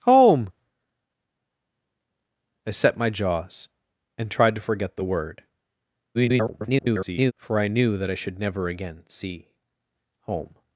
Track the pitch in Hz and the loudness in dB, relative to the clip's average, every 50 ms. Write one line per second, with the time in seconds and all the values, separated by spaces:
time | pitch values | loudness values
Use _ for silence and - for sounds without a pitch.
0 | _ 247 254 269 262 233 165 131 110 95 _ _ _ _ _ _ _ _ _ _ | _ 8 8 8 8 8 6 4 0 -6 _ _ _ _ _ _ _ _ _ _
1 | _ _ _ _ _ _ _ _ _ _ _ _ _ _ _ _ _ _ _ _ | _ _ _ _ _ _ _ _ _ _ _ _ _ _ _ _ _ _ _ _
2 | _ _ _ _ _ _ _ _ _ _ _ _ _ 113 - - - 127 - 101 | _ _ _ _ _ _ _ _ _ _ _ _ _ -10 -4 0 0 0 2 2
3 | 117 113 107 98 101 92 85 82 90 92 - - - _ _ _ _ _ _ _ | -2 -2 -2 -2 -2 -2 -2 -2 -4 -8 -16 -20 -20 _ _ _ _ _ _ _
4 | _ _ _ - 113 104 - - 117 113 110 113 - - 110 101 104 92 _ - | _ _ _ -10 -10 -6 2 4 4 4 4 -2 -4 -4 -2 -2 -4 -6 _ -6
5 | 95 92 92 85 76 - - - _ _ _ _ _ _ _ _ _ _ _ _ | -4 -2 -2 -4 -4 -6 -12 -18 _ _ _ _ _ _ _ _ _ _ _ _
6 | _ _ _ 120 123 120 123 123 107 117 - - 107 110 127 139 - 123 113 95 | _ _ _ 0 2 2 2 2 0 -2 -4 -10 -4 0 0 0 2 0 -2 -2
7 | 92 - 90 123 131 127 - _ - - 113 107 104 101 104 120 127 113 104 95 | -4 -4 -2 0 0 0 -2 _ -8 -4 -2 0 0 0 0 2 2 2 0 -2
8 | 95 92 92 - - 101 90 95 104 101 87 98 92 87 87 87 98 87 80 82 | -2 -4 -4 -6 -8 -10 -8 -4 -6 -4 -4 -4 -6 -6 -6 -6 -10 -12 -12 -16
9 | _ _ - - - 95 90 82 - _ _ _ _ _ _ _ _ _ _ _ | _ _ -16 -12 -10 -10 -10 -12 -16 _ _ _ _ _ _ _ _ _ _ _
10 | _ _ _ _ _ - 98 82 - - - _ _ _ _ | _ _ _ _ _ -8 -8 -8 -8 -12 -18 _ _ _ _